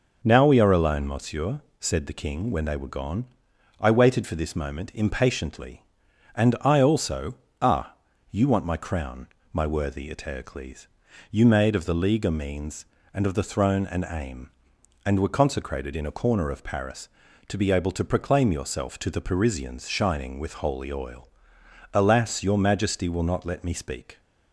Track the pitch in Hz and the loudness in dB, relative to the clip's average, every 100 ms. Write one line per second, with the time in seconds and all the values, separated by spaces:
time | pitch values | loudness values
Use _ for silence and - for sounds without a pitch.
0 | _ _ 110 120 147 131 104 90 80 73 | _ _ 6 8 8 8 8 6 4 0
1 | 71 69 - 78 85 147 _ _ - 82 | -2 -6 -8 -6 -4 -6 _ _ -4 -2
2 | 71 - 78 73 113 82 76 73 67 67 | -4 -8 -6 -4 -4 -2 -2 -4 -8 -8
3 | 69 92 127 _ _ _ _ _ 107 113 | -6 -6 -8 _ _ _ _ _ 2 6
4 | 127 127 104 80 82 82 71 71 - - | 6 4 -6 -6 -6 -4 -6 -6 -10 -2
5 | 107 - 127 - 76 - 64 60 _ _ | -2 2 0 0 -8 -8 -16 -16 _ _
6 | _ _ _ - 120 117 135 147 131 160 | _ _ _ 2 2 4 2 4 4 2
7 | - 67 71 - _ _ 127 73 - _ | -2 -6 -8 -12 _ _ 0 0 -2 _
8 | _ _ _ 95 139 107 78 82 - 90 | _ _ _ 0 2 2 0 -4 -2 -4
9 | 67 64 64 _ _ 80 76 76 71 71 | -4 -10 -18 _ _ -2 0 0 -2 -6
10 | 71 76 78 65 60 - 65 64 - _ | -12 -10 -10 -12 -12 -14 -14 -18 -20 _
11 | _ - - 104 120 107 107 101 85 85 | _ -20 -6 4 6 6 4 2 0 0
12 | 95 110 104 78 69 71 76 - - _ | 2 0 0 -2 -4 -8 -10 -12 -20 _
13 | _ - 101 98 95 - 98 98 98 90 | _ -4 -2 -2 -2 2 2 2 -2 -4
14 | 90 82 67 64 64 _ _ _ _ _ | -4 -6 -8 -12 -18 _ _ _ _ _
15 | 101 101 98 - 143 - - 67 69 80 | -2 0 0 2 0 0 -6 -8 -6 -6
16 | 73 - 120 110 73 69 - 71 65 - | -6 -2 0 0 -2 -4 -8 -8 -8 -14
17 | - _ _ _ - 98 98 92 90 - | -20 _ _ _ -12 -2 2 2 0 -2
18 | 92 117 - 139 123 76 67 - 64 - | -2 -2 2 2 2 0 -4 -6 -8 -6
19 | 95 82 - 92 117 85 64 62 - - | -6 -6 -2 0 0 0 -8 -12 -8 -2
20 | 101 73 65 67 76 - 78 65 67 69 | 0 0 -6 -8 -10 -4 -4 -4 -8 -8
21 | 64 62 - _ _ _ - - - 104 | -8 -14 -20 _ _ _ -20 -20 -2 2
22 | 98 117 113 - 92 101 98 98 104 - | 6 4 2 -4 0 2 2 2 0 -2
23 | 87 85 82 90 87 80 87 85 - 62 | -4 0 0 -2 -4 -6 -6 -8 -8 -12
24 | - - _ _ _ | -12 -20 _ _ _